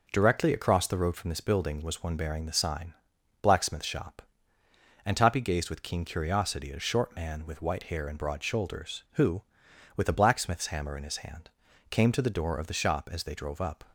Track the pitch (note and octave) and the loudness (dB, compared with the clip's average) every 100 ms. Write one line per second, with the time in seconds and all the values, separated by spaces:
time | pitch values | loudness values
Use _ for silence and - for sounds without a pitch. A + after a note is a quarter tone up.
0 | _ G2+ G#2+ - E3 - - F#2 - F#2 | _ 6 6 6 2 2 4 4 4 2
1 | F2 - E2+ D#2+ - G2+ D#2+ D2 D#2+ - | 0 0 -4 -4 0 0 0 -4 -6 -6
2 | E2+ D#2+ D#2 D#2 D#2+ - E2 D2+ E2 - | -4 -2 -2 -4 -2 0 0 -2 -10 -16
3 | _ _ _ _ G#2 F#2 - D2+ - - | _ _ _ _ 6 6 4 -6 -6 -8
4 | - - - _ _ _ _ _ _ _ | -10 -18 -20 _ _ _ _ _ _ _
5 | G2 G2 A2+ C3+ A#2 F2 - E2 - F2 | -4 4 4 4 0 0 0 -8 -6 -6
6 | E2+ F2 D#2 G2 G2 - C#2+ C#2+ - A#2 | -4 -4 0 0 0 -4 -8 -6 -2 0
7 | - - E2 D#2 D#2 D2+ E2 F2+ - E2 | -2 -6 -6 -6 -8 -4 -4 -4 -4 -6
8 | D2 D2+ D2 D2 - A#2 F#2 - - - | -4 -4 -4 -4 -2 -2 -2 -6 -10 -14
9 | _ - A#2+ F2+ _ _ - - - - | _ 2 2 2 _ _ -20 -20 -10 -2
10 | F#2+ E2 G#2+ - - E2+ - D2+ D2 C#2 | 0 6 6 4 -2 -4 -4 -4 -4 -8
11 | D2 - - - - _ _ _ _ - | -8 -8 -10 -14 -18 _ _ _ _ 4
12 | A2+ A#2+ B2+ E2+ D#2+ E2 D#2+ F#2 F#2+ D2+ | 4 4 0 0 -2 -2 -4 -2 0 0
13 | - D#2+ - D2+ C#2+ D2 F2+ D2+ - | -4 -8 -6 -6 -6 -4 -4 -6 -14